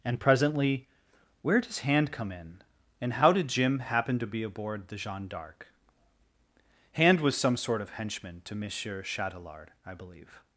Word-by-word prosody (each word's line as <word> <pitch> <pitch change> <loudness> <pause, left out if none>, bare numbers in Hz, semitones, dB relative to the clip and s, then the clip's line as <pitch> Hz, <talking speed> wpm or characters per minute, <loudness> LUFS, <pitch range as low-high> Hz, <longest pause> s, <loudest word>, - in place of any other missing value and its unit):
And 120 0 -3
presently, 135 -1 +3 0.5
"Where 200 - +4
does 225 -2 -7
Hand 145 +1 +2
come 115 -8 -7
in? 90 +1 -15 0.4
And 125 0 -3
how 150 +7 +7
did 185 -5 0
Jim 130 +1 +2
happen 120 0 0
to 115 - -5
be 115 -1 -5
aboard 105 -2 -8
the 105 - -12
Jeanne 100 -2 -8
D'Arc?" - - -13 1.3
"Hand 170 +2 +7
was 140 -3 +2
some 125 -2 +2
sort 115 -3 -1
of 100 - -10
henchman 95 -5 -8
to 105 - -10
Monsieur 100 -1 -6
Chatelard, 85 -5 -7
I 95 - -12
believe. 90 -1 -19
115 Hz, 165 wpm, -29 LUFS, 95-135 Hz, 1.3 s, how